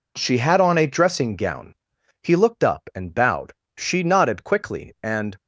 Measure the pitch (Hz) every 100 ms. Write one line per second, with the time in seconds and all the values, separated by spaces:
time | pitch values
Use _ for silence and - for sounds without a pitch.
0 | _ - - 127 139 190 180 170 156 151
1 | 180 - 120 98 95 65 - _ _ _
2 | _ _ - 170 226 226 127 73 - -
3 | 90 98 123 76 67 _ _ - - 180
4 | 170 190 143 98 - 208 - 85 - _
5 | 110 110 107 101